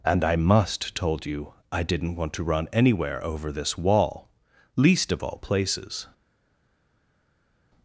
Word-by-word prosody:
And 85 Hz, -1 st, +3 dB
I 80 Hz, +2 st, +3 dB
must 90 Hz, +4 st, +3 dB
told 80 Hz, -2 st, -2 dB
you 75 Hz, 0 st, -7 dB, 0.2 s
I -, -, -1 dB
didn't 85 Hz, +1 st, -2 dB
want 80 Hz, -3 st, -5 dB
to -, -, -4 dB
run 80 Hz, -1 st, -1 dB
anywhere 115 Hz, 0 st, +2 dB
over 80 Hz, -2 st, -5 dB
this 75 Hz, 0 st, -3 dB
wall 100 Hz, +4 st, +1 dB, 0.5 s
least 160 Hz, +7 st, +5 dB
of -, -, -2 dB
all -, -, -6 dB
places!" 95 Hz, -1 st, -2 dB
85 Hz, 140 wpm, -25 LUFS, 80-100 Hz, 0.5 s, least